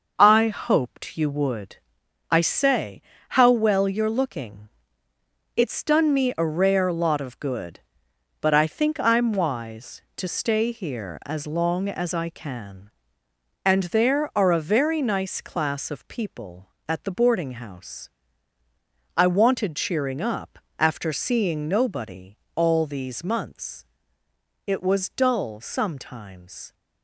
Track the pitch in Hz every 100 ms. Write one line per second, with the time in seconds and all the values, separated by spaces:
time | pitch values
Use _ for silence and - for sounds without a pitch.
0 | _ - 208 214 226 - - 185 123 -
1 | - - 151 143 139 113 98 - _ _
2 | _ _ _ 165 170 - 277 240 110 98
3 | _ - _ - 247 240 214 196 196 196
4 | 214 226 269 165 117 104 107 _ _ _
5 | _ _ _ _ _ - 247 - - 302
6 | 311 277 262 - 160 156 190 196 185 170
7 | 170 147 131 - 139 120 87 - _ _
8 | _ _ _ _ 156 147 156 - 302 302
9 | 220 233 240 202 160 120 113 110 - -
10 | _ - 185 - - 214 233 233 165 123
11 | 95 80 - 151 151 160 170 175 196 -
12 | 175 175 165 - 151 123 101 95 101 _
13 | _ _ _ _ _ _ 196 190 175 220
14 | 240 285 302 - 185 170 156 214 302 320
15 | 254 196 190 - - 165 147 139 - 139
16 | _ - 214 - 98 90 101 _ - 160
17 | - 185 240 220 139 117 113 90 - -
18 | - _ _ _ _ _ _ _ _ _
19 | _ - 180 180 233 254 185 147 - 165
20 | 139 135 220 143 82 - _ - 160 -
21 | 160 147 - 240 196 156 151 202 254 151
22 | 104 92 92 107 _ - 165 165 151 143
23 | 131 120 175 220 113 - - - _ _
24 | _ _ _ _ _ _ - 196 185 196
25 | 185 - 254 233 120 107 - - 208 143
26 | - 120 101 92 90 - - _ _ _